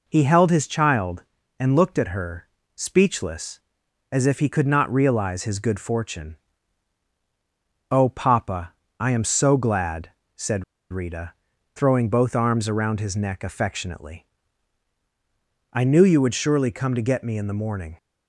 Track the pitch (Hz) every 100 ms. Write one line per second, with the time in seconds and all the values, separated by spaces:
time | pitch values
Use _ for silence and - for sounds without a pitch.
0 | _ 156 139 170 180 165 - - 151 123
1 | 90 90 _ _ _ _ 131 139 185 156
2 | 98 95 87 85 _ _ _ - - -
3 | 190 - 87 80 - - _ _ _ _
4 | _ 135 127 131 147 - 139 147 135 127
5 | 139 117 98 92 113 101 117 101 - 117
6 | 110 87 78 80 _ _ _ _ _ _
7 | _ _ _ _ _ _ _ _ _ 131
8 | 131 - 135 117 - 90 87 _ _ _
9 | 120 120 110 - 143 143 117 101 85 82
10 | 85 _ _ - - 104 90 _ _ 92
11 | 87 82 85 _ _ _ _ - 139 127
12 | 113 120 127 123 117 117 107 107 110 107
13 | 104 98 101 92 95 - 104 - 95 82
14 | 73 85 _ _ _ _ _ _ _ _
15 | _ _ _ _ _ _ _ 120 127 151
16 | 190 156 127 - 151 147 127 - 135 123
17 | 113 127 117 107 101 104 110 101 82 85
18 | _ _